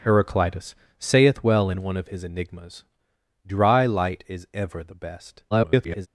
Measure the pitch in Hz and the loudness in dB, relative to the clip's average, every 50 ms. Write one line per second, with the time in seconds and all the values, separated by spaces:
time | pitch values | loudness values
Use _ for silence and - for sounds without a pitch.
0 | - 113 107 104 98 - - 101 87 87 - 90 - - - _ _ _ _ _ | 2 4 2 2 2 2 0 0 0 0 -2 -8 -14 -16 -20 _ _ _ _ _
1 | - - - 131 135 143 135 - - 113 110 107 101 95 92 95 95 95 95 95 | -4 2 4 6 6 4 4 2 0 2 2 2 2 0 -2 -4 -4 -4 -4 -4
2 | 87 - 98 90 90 87 85 90 87 _ - 87 87 87 - - _ _ _ _ | -6 -8 -10 -10 -10 -10 -8 -8 -8 _ -10 -18 -16 -18 -20 -20 _ _ _ _
3 | _ _ _ _ _ _ _ _ _ 92 95 98 101 104 117 127 127 123 107 92 | _ _ _ _ _ _ _ _ _ -8 0 2 4 6 6 4 2 2 0 0
4 | 90 92 92 _ - - 95 90 87 _ - 101 101 90 - 85 82 85 95 90 | -2 -2 -4 _ -10 -12 -12 -12 -12 _ -8 -8 -8 -6 -8 -12 -14 -14 -16 -14
5 | - 82 87 - - - _ - _ _ 107 113 113 - 131 127 - 85 85 101 | -14 -14 -14 -16 -20 -20 _ -20 _ _ 0 0 2 2 2 0 0 -2 -10 -10
6 | 92 _ | -10 _